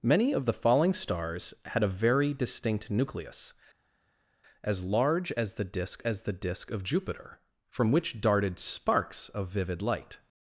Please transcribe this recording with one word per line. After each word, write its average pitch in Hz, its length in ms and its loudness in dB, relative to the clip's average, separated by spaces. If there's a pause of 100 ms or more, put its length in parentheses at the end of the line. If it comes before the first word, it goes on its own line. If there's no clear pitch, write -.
Many 202 300 4
of 135 140 0
the 113 60 2
falling 143 400 4
stars 85 600 -4 (120)
had - 180 0
a 98 100 2
very 127 400 2
distinct 117 560 -2
nucleus, 101 640 -4 (1080)
as 98 200 -2
large 139 480 2
as 113 240 -2
the 104 100 -2
disk 92 400 -6
as 110 240 -2
the 101 100 -4
disk 92 400 -4
of 101 100 -4
Jupiter, - 580 -4 (280)
from 113 240 2
which 139 280 0
darted 101 380 2
sparks - 720 -2
of 101 160 -4
vivid 90 340 -2
light. 101 380 -2 (240)